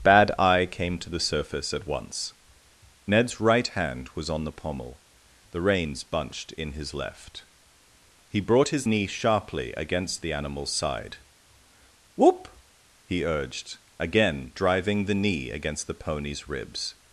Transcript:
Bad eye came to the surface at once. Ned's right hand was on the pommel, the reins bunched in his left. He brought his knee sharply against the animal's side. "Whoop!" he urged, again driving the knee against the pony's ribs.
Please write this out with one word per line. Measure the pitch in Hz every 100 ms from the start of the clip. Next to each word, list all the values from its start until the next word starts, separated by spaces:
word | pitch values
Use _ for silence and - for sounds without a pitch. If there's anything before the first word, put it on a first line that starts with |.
Bad | 95 101 101 -
eye | 92 92
came | 92 - 87 87
to | -
the | 85
surface | - 76 71 71 -
at | 71
once. | 73 67 50 - - - - - _ _ - _
Ned's | - 107 120 -
right | 110 120 120
hand | 98 80 64 64
was | - 78
on | 78
the | 78
pommel, | - 80 69 62 - _ _ _ _ _
the | 87
reins | 92 98 80 71
bunched | - 82 69 - -
in | - 78
his | 71 71
left. | 71 62 - - - - _ _ _ _ _ _ _ _
He | 107
brought | 95 120 147
his | 151
knee | 120 107 95
sharply | - 117 107 - 78 60 -
against | 80 90 95 -
the | 82
animal's | 76 71 69 69
side. | - 76 58 - - - _ _ _ _ _ - _ _
"Whoop!" | - 294 359 - - _ _ _ _
he | _ 90
urged, | 78 76 65 - - - _ -
again | 85 107 101 71 64
driving | - 95 92 95 104 98
the |
knee | 101 104 82 62
against | 69 76 76 -
the |
pony's | 73 - 76 73 73 -
ribs. | 69 - - - - _